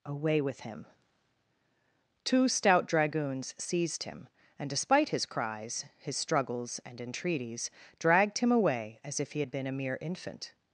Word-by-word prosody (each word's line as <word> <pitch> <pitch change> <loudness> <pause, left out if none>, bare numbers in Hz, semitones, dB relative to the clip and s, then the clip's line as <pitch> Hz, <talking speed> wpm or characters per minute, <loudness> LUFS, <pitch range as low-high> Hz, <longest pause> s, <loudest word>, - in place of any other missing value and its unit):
"Away 150 +2 +1
with 140 -5 -4
him." - - -12 1.4
Two 260 0 +5
stout 195 -7 +5
dragoons 150 -4 0
seized 170 -3 -2
him, - - -13 0.3
and 145 - -7
despite 270 - +4
his - - 0
cries, 110 +4 -5
his 145 -4 -6
struggles 120 -6 -1
and 125 0 -13
entreaties, 120 -2 -4 0.3
dragged 185 +5 +5
him 245 0 +4
away 120 - +2
as 145 0 -4
if 145 - -4
he 150 - -3
had 145 -3 -2
been 135 0 -5
a - - -4
mere 135 -1 -3
infant. 175 +4 -8
145 Hz, 150 wpm, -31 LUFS, 125-170 Hz, 1.4 s, Two